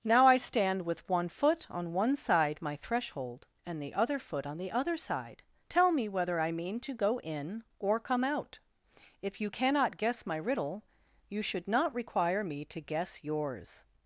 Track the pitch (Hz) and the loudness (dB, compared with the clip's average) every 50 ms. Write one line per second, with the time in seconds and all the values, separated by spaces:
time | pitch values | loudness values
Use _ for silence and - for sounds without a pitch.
0 | _ 220 226 247 262 262 254 254 - - - 240 196 190 190 190 170 170 170 - | _ 4 6 8 8 8 8 6 2 0 2 2 2 2 2 0 0 -2 -2 -2
1 | - - 185 175 175 175 - - - 294 330 330 - - - 175 175 170 170 180 | 0 0 2 2 2 0 -2 2 4 4 4 2 -4 -8 -6 -6 -4 -2 0 0
2 | 214 254 285 285 - - 190 165 156 147 151 - 165 151 147 - - - 233 240 | 2 2 0 0 2 4 4 4 4 4 0 -4 -4 -6 -6 -6 -4 -2 -2 -2
3 | 240 - - 151 127 123 120 135 - _ _ _ _ 180 170 151 143 139 - 185 | -2 -4 -6 -6 -6 -6 -8 -12 -16 _ _ _ _ -8 -6 -6 -6 -4 0 0
4 | 226 240 285 269 - - 160 143 135 143 151 165 185 196 - 240 277 339 339 - | 0 0 0 -6 -6 -4 -6 -4 -4 -4 -6 -6 -6 -2 -2 -2 -2 -2 -4 -4
5 | - - 175 135 120 117 - - _ _ _ _ _ _ - 339 359 370 339 285 | -4 -4 -4 -4 -4 -8 -16 -20 _ _ _ _ _ _ 4 4 4 6 4 2
6 | 226 208 190 185 175 175 175 165 160 165 165 165 170 180 208 240 - - 262 226 | 0 0 0 0 0 2 2 0 0 0 -2 -4 -4 -4 -6 -6 -6 -8 -4 0
7 | 202 208 247 - - 160 156 147 143 160 208 226 - _ _ _ - 196 214 226 | 0 0 0 0 -4 -6 -6 -4 -4 -6 -8 -8 -10 _ _ _ -2 0 0 -2
8 | _ - 254 247 254 269 302 254 - _ - - _ _ _ _ _ _ _ - | _ 0 0 0 2 0 0 -2 -4 _ -16 -20 _ _ _ _ _ _ _ -20
9 | - - _ _ - 196 - - 214 208 - - 247 262 285 294 262 - - - | -20 -20 _ _ -8 -8 -4 -4 -6 -6 -2 0 0 2 4 4 2 0 0 0
10 | 208 233 240 - - 196 160 156 160 214 269 233 147 143 175 214 - _ _ _ | -2 -2 -2 -2 -4 -4 -4 -2 0 -2 -2 0 -2 -4 -4 -8 -12 _ _ _
11 | _ _ _ _ _ _ 202 214 208 - - 180 175 - 214 254 330 311 233 240 | _ _ _ _ _ _ -6 -4 -4 -2 -4 -4 -2 0 0 2 2 0 -2 -4
12 | 233 - - 196 175 170 180 202 214 175 147 143 151 _ - 165 147 - 151 156 | -8 -2 0 0 2 2 2 0 -2 -2 -4 -6 -8 _ -10 -12 -8 -4 -4 -4
13 | 175 - - - - 143 151 151 151 139 123 98 71 - - - - _ _ _ | -4 -4 -8 -10 -4 -2 -2 0 0 -2 -4 -6 -10 -14 -16 -16 -18 _ _ _
14 | _ | _